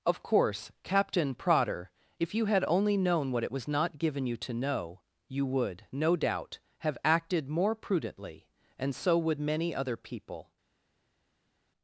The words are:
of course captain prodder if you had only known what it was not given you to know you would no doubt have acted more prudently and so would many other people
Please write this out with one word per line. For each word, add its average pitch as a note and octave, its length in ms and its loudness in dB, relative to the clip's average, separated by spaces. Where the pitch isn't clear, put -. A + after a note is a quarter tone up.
of F3+ 200 0
course C3 480 2
captain F3+ 540 0
prodder G#2+ 560 0
if E3+ 140 0
you A3 120 2
had G3 200 2
only G3+ 320 4
known E3+ 340 2
what A#2 120 0
it A2 100 -4
was B2+ 160 -4
not D3 320 -2
given C#3+ 260 0
you A#2+ 120 -2
to - 160 -8
know A#2 480 -4
you C3+ 180 -2
would B2+ 460 0
no D#3 240 2
doubt A2 440 -2
have D3+ 240 -2
acted D#3+ 460 2
more F#3 260 2
prudently G2+ 760 -4
and C3+ 180 -2
so E3+ 220 2
would D#3+ 240 0
many D#3 340 -2
other B2+ 220 -4
people F#2 560 -10